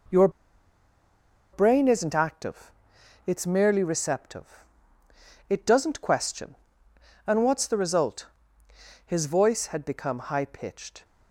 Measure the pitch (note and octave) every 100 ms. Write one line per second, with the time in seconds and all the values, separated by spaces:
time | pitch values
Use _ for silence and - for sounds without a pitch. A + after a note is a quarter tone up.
0 | - F#3 F#3+ - _ _ _ _ _ _
1 | _ _ _ _ _ - G#3 C4 C4+ A3+
2 | D#3+ D#3 D#3+ _ G2 - - _ _ _
3 | - _ - F3+ F3 F#3 G#3 G3+ F3 D#3+
4 | - C3+ _ - - - _ _ _ _
5 | _ _ - - _ G3 - B3+ D#4+ C#4+
6 | - C3 - - - - _ _ _ _
7 | - _ - G#3+ A#3+ C4+ - G#3+ F3+ F3
8 | C3 - - _ _ _ - - - -
9 | _ E3+ D3 F3 G#3+ A3+ - D#3+ C#3+ C3+
10 | C#3+ B2 - C#3+ C#3 - G#2 - - -
11 | _ _ _